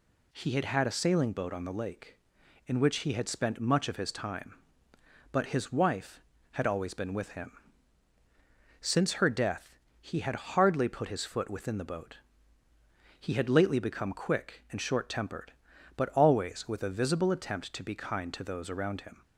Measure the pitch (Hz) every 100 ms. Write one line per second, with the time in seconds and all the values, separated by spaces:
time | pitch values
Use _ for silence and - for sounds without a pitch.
0 | _ _ _ - 151 131 - 135 123 -
1 | 170 180 123 101 87 90 90 95 113 82
2 | - _ _ _ _ - - 127 143 -
3 | 156 113 120 - 117 - 113 143 - 104
4 | 95 - 104 92 - - _ _ _ _
5 | _ - - 139 - 131 - 127 180 101
6 | - - _ _ _ - 117 98 92 -
7 | 92 101 101 - 95 - - _ _ _
8 | _ _ _ _ _ _ _ - - -
9 | 190 - 165 113 113 82 - - _ _
10 | - 165 131 113 - - 196 156 120 -
11 | 104 98 - 117 95 98 - 104 85 85
12 | - - _ _ _ _ _ _ _ _
13 | - - - 113 123 139 190 131 110 -
14 | 101 - - 147 - - _ 107 - 127
15 | - - 101 - - _ _ - - -
16 | 131 - 151 123 90 - - 107 101 95
17 | 131 170 185 185 - 104 - - 104 104
18 | - 101 90 - 98 90 87 90 101 98
19 | - - _